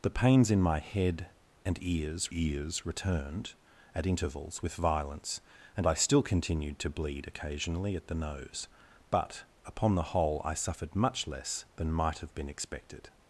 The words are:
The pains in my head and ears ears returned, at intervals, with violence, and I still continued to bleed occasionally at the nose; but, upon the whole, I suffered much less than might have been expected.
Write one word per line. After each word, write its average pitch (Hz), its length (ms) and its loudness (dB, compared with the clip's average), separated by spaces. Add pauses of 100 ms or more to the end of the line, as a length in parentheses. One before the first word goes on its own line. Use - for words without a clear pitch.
The 101 60 2
pains 127 400 8
in 98 140 6
my 80 160 4
head 87 480 0 (360)
and 92 160 -2
ears 82 540 -2
ears 78 580 -2
returned, 82 680 -2 (360)
at 85 140 -4
intervals, 78 580 -2
with 85 140 -4
violence, 76 640 0 (380)
and 85 100 2
I 82 60 6
still 139 280 4
continued 80 580 0
to - 100 -4
bleed 73 360 -6
occasionally 85 720 -4
at 80 140 -8
the 82 100 -2
nose; 73 480 -8 (440)
but, - 340 0 (180)
upon 107 320 2
the 85 160 0
whole, 76 320 2
I 80 120 -2
suffered - 380 -6
much 110 320 0
less - 380 -8 (140)
than 80 160 0
might 80 260 0
have - 160 -12
been 71 140 -6
expected. - 600 -12 (180)